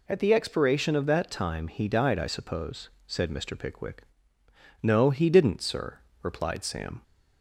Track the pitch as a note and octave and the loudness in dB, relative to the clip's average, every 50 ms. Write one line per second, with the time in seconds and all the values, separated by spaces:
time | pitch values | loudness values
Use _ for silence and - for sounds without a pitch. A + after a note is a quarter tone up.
0 | _ - G3 F#3+ G#3 G3 G#3+ A#3 - - - E3 D3 B2+ C#3 D3 - E3 D3+ D3 | _ -6 -4 0 2 4 4 2 2 -2 0 2 4 4 2 2 0 0 0 0
1 | C#3 D3 D3 E3+ - - - - G2+ E2+ D#2+ D#2+ E2 D#2+ - - A2 G2+ G#2+ A2 | 2 2 0 0 0 -4 -6 -4 -4 -4 -2 -4 -6 -6 -4 -4 -2 0 2 2
2 | C3 C#3+ G#2+ E2+ D2 - - - - - - E2 D#2+ - - - - - _ _ | 2 2 0 0 -2 -4 -6 -8 -8 -6 -6 -6 -6 -8 -10 -14 -16 -20 _ _
3 | _ - - - F2+ D#2+ D2+ C2+ - - - - - C2+ - - - G#1+ - - | _ -10 -4 -2 -2 -2 -2 -8 -8 -8 -10 -8 -10 -10 -10 -8 -10 -10 -10 -14
4 | - _ _ _ _ _ _ _ _ _ _ _ - - _ _ - A2 G#2+ A2 | -20 _ _ _ _ _ _ _ _ _ _ _ -20 -20 _ _ 2 4 6 6
5 | B2+ C#3+ C#3 C3+ E3+ E3 D#3 F#3 D#3+ G#2+ D#2+ - - - - - - - - _ | 6 4 4 2 2 6 6 6 6 6 -2 -2 -6 -6 -6 -6 -8 -8 -12 _
6 | _ _ _ _ - F2 - - - E2 - - - - - B1+ G1+ G1+ - - | _ _ _ _ -8 -8 -4 -4 -4 -4 -4 -6 -8 -8 -8 -8 -8 -10 -12 -14
7 | _ _ _ _ _ _ _ _ | _ _ _ _ _ _ _ _